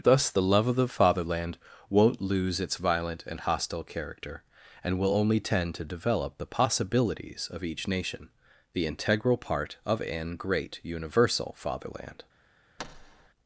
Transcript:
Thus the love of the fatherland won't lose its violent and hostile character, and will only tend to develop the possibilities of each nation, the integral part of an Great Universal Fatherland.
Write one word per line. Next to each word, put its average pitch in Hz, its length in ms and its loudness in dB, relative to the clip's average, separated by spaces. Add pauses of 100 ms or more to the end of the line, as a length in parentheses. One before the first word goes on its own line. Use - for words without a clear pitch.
Thus 135 280 6
the 98 100 2
love 101 260 4
of 123 80 0
the 127 120 2
fatherland 85 680 2 (320)
won't 104 320 6
lose 92 380 0
its 92 180 -4
violent 85 500 0
and - 140 -8
hostile 82 420 -2
character, - 600 -10 (400)
and 92 140 0
will 98 160 2
only 107 260 4
tend 87 360 0
to 82 100 -8
develop 85 520 -4
the - 80 -8
possibilities - 1040 -2
of 85 120 -8
each 80 240 -6
nation, 92 420 -4 (440)
the 82 140 0
integral 107 500 2
part 73 480 -4
of 110 160 0
an 82 360 -6
Great 90 460 -4
Universal 82 760 0
Fatherland. - 680 -8 (1200)